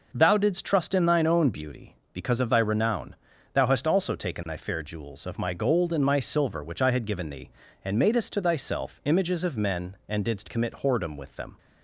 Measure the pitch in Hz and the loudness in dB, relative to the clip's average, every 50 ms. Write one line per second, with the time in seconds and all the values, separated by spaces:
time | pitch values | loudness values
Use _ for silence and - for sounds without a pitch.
0 | _ _ - 120 156 170 208 208 196 208 180 - - - - 185 - - - 185 | _ _ 2 4 6 6 6 4 2 2 0 -2 0 2 2 2 2 2 2 2
1 | 170 170 170 170 160 160 170 170 160 123 - 80 76 76 - - 107 110 - _ | 4 4 4 4 4 4 4 4 4 2 0 -2 -8 -10 -10 -14 -16 -20 -20 _
2 | _ _ _ 90 - - 123 117 127 117 127 117 113 104 107 107 110 113 104 78 | _ _ _ -6 0 0 0 0 2 2 2 2 4 2 2 0 0 0 -2 -4
3 | 58 - - _ _ _ _ _ _ _ _ 135 131 117 135 123 - 156 170 196 | -6 -10 -14 _ _ _ _ _ _ _ _ 2 4 4 2 2 2 2 0 2
4 | - - 98 - - 95 82 - 87 82 80 - - - 90 82 78 - 90 80 | 0 0 -4 -2 -4 -4 -4 -4 -6 -8 -8 -6 -4 -4 -4 -4 -4 -6 -10 -10
5 | 73 71 71 - - 92 85 - 95 92 92 87 107 120 160 175 180 170 170 151 | -10 -10 -10 -8 -8 -8 -4 -4 -4 -4 -2 -2 0 2 2 2 2 0 0 0
6 | 135 139 143 143 131 - - 151 143 113 - 78 73 80 82 - 131 131 123 127 | 2 2 2 2 0 2 2 0 0 0 -2 -6 -6 -6 -2 0 0 2 2 0
7 | 113 101 101 87 87 76 71 65 65 - _ - - - - _ _ 98 98 110 | -2 -2 -4 -4 -4 -6 -6 -10 -12 -16 _ -20 -20 -20 -20 _ _ -2 2 4
8 | 147 208 233 240 208 - - 208 170 175 170 139 - - 90 69 67 - - _ | 4 4 4 2 0 0 -2 0 0 0 0 0 -2 -2 -2 -4 -4 -8 -10 _
9 | _ 139 156 190 180 165 180 165 170 175 139 110 104 101 92 87 90 90 95 - | _ 0 2 2 2 0 -2 -2 -2 -2 -2 0 0 0 0 -2 -4 -8 -10 -14
10 | _ - 104 104 98 117 113 98 - - - 117 117 - - - - 139 127 107 | _ -4 -2 -2 0 0 -2 -4 -6 -4 -2 -2 -2 -2 -4 -2 0 0 2 2
11 | 90 80 76 71 69 67 - - 58 53 50 _ _ _ _ _ | 0 -4 -6 -8 -10 -12 -10 -10 -10 -10 -12 _ _ _ _ _